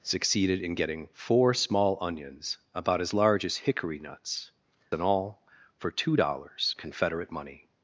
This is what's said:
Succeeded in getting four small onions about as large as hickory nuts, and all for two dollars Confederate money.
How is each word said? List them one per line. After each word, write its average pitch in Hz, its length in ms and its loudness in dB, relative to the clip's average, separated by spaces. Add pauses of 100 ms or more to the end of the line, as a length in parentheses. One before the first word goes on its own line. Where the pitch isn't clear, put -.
Succeeded 92 580 0
in 85 140 -4
getting 80 380 -4
four 123 400 4
small 101 480 2
onions 76 560 -6 (160)
about 90 280 2
as 87 120 -2
large 104 320 4
as 87 120 -4
hickory 82 420 -2
nuts, - 520 -12 (400)
and 80 100 -2
all 98 420 0 (340)
for 85 140 -4
two - 260 0
dollars 71 640 0
Confederate 82 540 -2
money. 73 380 -10 (140)